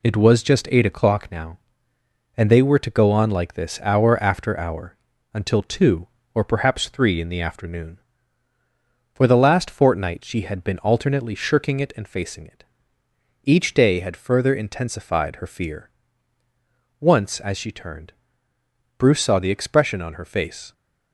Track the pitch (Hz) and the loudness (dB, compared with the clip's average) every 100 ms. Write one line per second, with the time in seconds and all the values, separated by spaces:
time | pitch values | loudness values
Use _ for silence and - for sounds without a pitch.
0 | 117 104 110 117 - 139 - 127 107 - | 0 4 6 4 4 0 2 0 0 0
1 | 107 104 - 85 80 87 _ _ _ _ | 0 0 -6 -12 -12 -16 _ _ _ _
2 | _ _ _ - 107 120 139 143 - - | _ _ _ -2 4 6 6 2 0 2
3 | 104 104 110 95 87 - 82 - 101 104 | 4 4 2 -2 -4 -6 -10 -6 0 2
4 | 113 117 98 95 - 82 85 80 87 _ | 4 2 0 -2 -6 -6 -6 -8 -12 _
5 | _ _ _ 110 - 107 - - 170 85 | _ _ _ -8 -2 -2 -2 2 2 2
6 | 87 _ _ - 107 107 131 - - - | -6 _ _ -4 -2 0 0 -2 -10 0
7 | 120 85 82 87 82 - 85 85 80 85 | 0 0 -4 -6 -6 -8 -12 -12 -12 -18
8 | _ _ _ _ _ _ _ _ _ _ | _ _ _ _ _ _ _ _ _ _
9 | _ _ 127 123 135 175 - - 135 95 | _ _ 4 6 6 4 -2 2 2 4
10 | 90 - - 117 - 95 - 92 101 117 | -4 -8 -6 -6 -6 -8 -6 -4 0 0
11 | 143 139 117 101 - 147 - 135 139 - | 0 -4 -6 -8 0 0 0 -4 -6 -8
12 | 104 95 87 - 80 _ _ _ _ _ | -10 -8 -8 -12 -20 _ _ _ _ _
13 | _ _ _ _ - 170 - - 113 90 | _ _ _ _ 0 2 2 2 2 2
14 | 92 85 - 127 131 135 107 - 123 - | -4 -10 -2 0 0 -2 -6 -8 -8 -8
15 | - 85 76 - - - 85 76 _ _ | -4 -4 -4 -8 -14 -8 -8 -8 _ _
16 | _ _ _ _ _ _ _ _ _ _ | _ _ _ _ _ _ _ _ _ _
17 | 156 143 101 - 101 98 110 - 87 80 | 2 2 0 -8 -8 -8 -8 -12 -14 -16
18 | 80 _ _ _ _ _ _ _ _ _ | -18 _ _ _ _ _ _ _ _ _
19 | 131 151 - 98 92 101 - 151 147 98 | 2 4 2 0 0 -4 0 0 0 -6
20 | 82 80 85 104 80 - - _ _ _ | -10 -12 -8 -6 -6 -10 -20 _ _ _
21 | _ | _